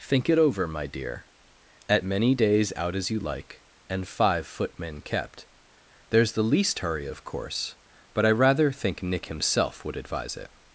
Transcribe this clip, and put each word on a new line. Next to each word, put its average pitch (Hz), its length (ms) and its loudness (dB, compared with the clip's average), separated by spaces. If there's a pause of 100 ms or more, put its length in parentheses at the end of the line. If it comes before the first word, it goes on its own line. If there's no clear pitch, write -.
Think 135 280 0
it 165 100 6
over, 101 280 4
my 76 200 -6
dear: 65 400 -8 (600)
at 101 180 2
many 101 320 2
days 107 440 4
out 87 180 -4
as 95 160 -4
you 110 80 -2
like, 71 460 -8 (240)
and 92 180 -4
five 90 400 0
footmen 82 540 -6
kept. - 460 -8 (640)
There's 113 220 4
the 110 120 0
least 151 360 2
hurry, 80 260 -4
of 71 180 -10
course; - 520 -8 (380)
but 107 100 2
I 110 60 6
rather 135 400 4
think 101 320 -4
Nick 90 240 -2
himself - 580 -2
would 78 120 -6
advise 71 400 -6
it." - 140 -14 (240)